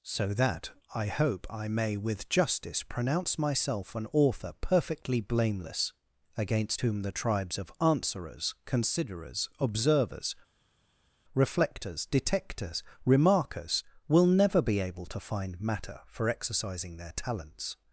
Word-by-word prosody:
So 100 Hz, +1 st, -2 dB
that 130 Hz, +4 st, 0 dB, 0.2 s
I 110 Hz, -2 st, -1 dB
hope 120 Hz, -, 0 dB
I 110 Hz, 0 st, -6 dB
may 110 Hz, -1 st, 0 dB
with 105 Hz, 0 st, -4 dB
justice -, -, +2 dB
pronounce 140 Hz, +9 st, -1 dB
myself 140 Hz, -, 0 dB
an 110 Hz, -1 st, -5 dB
author 145 Hz, -6 st, +3 dB
perfectly 160 Hz, -9 st, +1 dB
blameless; 105 Hz, -6 st, 0 dB, 0.4 s
against 110 Hz, 0 st, 0 dB
whom 110 Hz, -5 st, 0 dB
the 100 Hz, -, -3 dB
tribes 100 Hz, -3 st, -1 dB
of 95 Hz, -4 st, -8 dB
Answerers, 135 Hz, -, +1 dB
Considerers, 110 Hz, -, -1 dB
Observers, 130 Hz, -, +2 dB, 1.0 s
Reflectors, -, -, +1 dB
Detectors, 130 Hz, -, -1 dB, 0.2 s
Remarkers, 155 Hz, +6 st, +4 dB, 0.2 s
will 170 Hz, +4 st, +8 dB
never 185 Hz, 0 st, +6 dB
be 110 Hz, -8 st, +1 dB
able 90 Hz, -1 st, -5 dB
to -, -, -7 dB
find 95 Hz, -4 st, -6 dB
matter 110 Hz, -1 st, -4 dB
for -, -, -2 dB
exercising 90 Hz, -2 st, -2 dB
their 85 Hz, 0 st, -12 dB
talents. 75 Hz, -1 st, -6 dB
110 Hz, 120 wpm, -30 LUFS, 100-140 Hz, 1.0 s, will